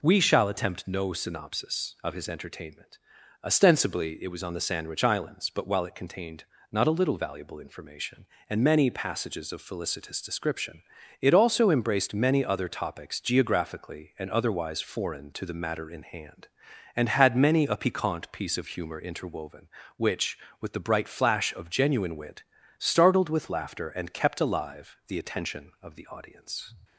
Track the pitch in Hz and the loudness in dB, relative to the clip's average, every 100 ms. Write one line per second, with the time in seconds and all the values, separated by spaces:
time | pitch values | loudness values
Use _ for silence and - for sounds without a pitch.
0 | 147 202 - 139 104 104 104 87 - 95 | 6 6 6 6 6 2 -2 -2 -4 -2
1 | 98 87 - 82 - - - - - - | -2 -4 -6 -8 -8 -10 -8 -10 -10 -6
2 | 90 87 85 82 104 - 80 78 - - | -6 -6 -8 -8 -10 -10 -12 -14 -20 -20
3 | _ - - _ - - 185 156 104 90 | _ -20 -20 _ -2 6 8 8 2 0
4 | 82 80 92 87 90 85 - 87 80 80 | -2 -4 -8 -6 -6 -4 -2 -4 -4 0
5 | 123 104 82 - - - 92 98 87 - | 2 2 -2 -10 -6 -6 -2 -2 -2 -8
6 | 87 - 85 80 - _ _ 107 131 165 | -10 -10 -12 -12 -18 _ _ 2 2 4
7 | 175 92 78 73 76 78 71 - 73 73 | 0 0 -4 -6 -12 -12 -12 -16 -16 -10
8 | - - - _ _ 107 135 160 131 - | -10 -10 -20 _ _ 2 4 6 4 2
9 | 95 80 - 82 78 85 - 90 85 - | -6 -6 -6 -8 -8 -10 -8 -6 -6 -6
10 | - - - - 151 - - 82 _ - | -8 -12 -8 -4 -4 -4 -8 -12 _ -20
11 | - - 135 175 233 - 220 143 113 101 | -20 0 6 8 6 4 4 4 2 0
12 | - 104 127 139 127 98 92 - 80 - | 0 0 2 2 2 -2 -2 -4 -6 -8
13 | 73 - - 127 113 95 80 90 - 76 | -10 -8 2 2 4 2 0 -8 -12 -14
14 | 78 - 95 113 117 92 80 78 - - | -14 -10 -2 0 0 -2 -4 -6 -8 -6
15 | 92 73 73 - 90 82 85 82 80 82 | -6 -6 -12 -10 -8 -6 -6 -6 -8 -12
16 | - 85 76 - - _ - - - - | -14 -16 -16 -20 -20 _ -20 -20 -10 -2
17 | 120 143 131 120 143 160 139 107 123 - | 0 6 6 6 6 6 2 0 -2 0
18 | 107 87 - - 90 - 85 - 80 80 | -2 -2 -8 -8 -4 -4 -6 -8 -6 -6
19 | 90 82 90 80 76 76 80 - - - | -8 -8 -8 -8 -10 -14 -20 -20 -20 0
20 | 110 90 - - - _ 107 101 92 107 | 0 0 -4 -6 -18 _ -6 -6 2 2
21 | 107 - 123 107 - - 85 - 143 131 | 2 2 2 4 -2 -6 -6 2 2 2
22 | 90 78 76 - _ _ _ _ - - | 0 -4 -10 -14 _ _ _ _ 0 6
23 | 180 185 156 156 - 82 - - 80 90 | 8 6 2 -2 -2 -4 -4 -8 -6 -6
24 | 87 - - - 143 85 76 71 - - | -8 0 0 2 0 0 -4 -12 -18 -20
25 | - 90 - 92 85 80 76 _ 87 78 | -8 -8 -6 -6 -6 -8 -14 _ -18 -16
26 | - - - - - - - - - | -16 -16 -16 -20 -12 -12 -12 -20 -20